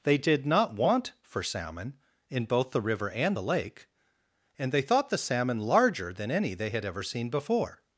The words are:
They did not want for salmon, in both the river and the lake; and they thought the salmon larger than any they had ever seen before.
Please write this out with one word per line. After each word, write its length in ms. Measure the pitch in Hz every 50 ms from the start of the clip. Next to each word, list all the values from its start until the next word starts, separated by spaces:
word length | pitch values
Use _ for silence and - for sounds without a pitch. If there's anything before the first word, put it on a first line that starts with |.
| _
They 140 | 147 147
did 280 | 139 - 165 156 139 131
not 280 | 147 156 196 226 202 214
want 400 | - 147 175 233 262 247 - - _
for 220 | _ _ - 98 90
salmon, 520 | - - 95 82 82 82 82 98 135 139 _ _ _ _ _ _ _
in 160 | 139 127 117
both 260 | 110 123 123 123 -
the 100 | - 127
river 280 | 101 110 110 98 104 101
and 260 | 90 113 143 190 202
the 80 | 113 92
lake; 440 | 117 175 160 85 - _ - - _ _ _ _ _ _ _ _ _ _ _ _ _ _
and 140 | - 139 131
they 120 | 139 143 139
thought 260 | - 247 269 285 -
the 80 | -
salmon 420 | - - - 123 123 123 127 123 110
larger 540 | 107 113 151 220 254 247 170 127 92 87 90
than 180 | - 104 113
any 220 | 143 196 208 127 92
they 160 | 87 107 107
had 160 | 101 113 101
ever 180 | 98 85 98 95
seen 260 | - - 120 117 120
before. 540 | 131 143 139 - 233 233 147 - - _ _ _ _